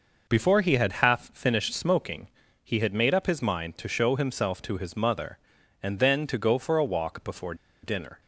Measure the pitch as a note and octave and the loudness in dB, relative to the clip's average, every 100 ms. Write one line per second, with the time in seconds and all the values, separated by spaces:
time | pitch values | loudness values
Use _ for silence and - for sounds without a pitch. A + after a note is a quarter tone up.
0 | _ _ _ A2+ F3 G3+ F3+ B2+ G#2 - | _ _ _ 2 4 4 4 2 2 4
1 | B2 A#2+ - - C3 A2 - - E3 F#3 | 4 4 -4 -2 0 2 -2 -4 0 0
2 | - D2+ - _ _ _ - A2 G#2+ G#2 | -2 -12 -14 _ _ _ -4 0 0 2
3 | A#2+ F#3 - D#3+ A2+ F2 E2 - - - | 2 2 0 -2 -2 -2 -6 -8 -8 0
4 | A#2+ C3 C3+ - G2 F#2 - F#2+ F2+ G#2+ | 0 2 -2 -2 -2 -2 -6 -6 -6 -2
5 | A2+ F#2 D2+ - _ _ _ _ G2 G2 | 0 0 -6 -12 _ _ _ _ -6 2
6 | C3 C#3 D3+ A#2 A2 B2+ - D#3+ C#3 F2 | 2 2 -2 0 0 0 0 0 0 -2
7 | D#2+ - - - F2+ E2 _ _ - G2+ | -4 -6 -12 -8 -8 -10 _ _ -6 -6
8 | D2+ - | -6 -16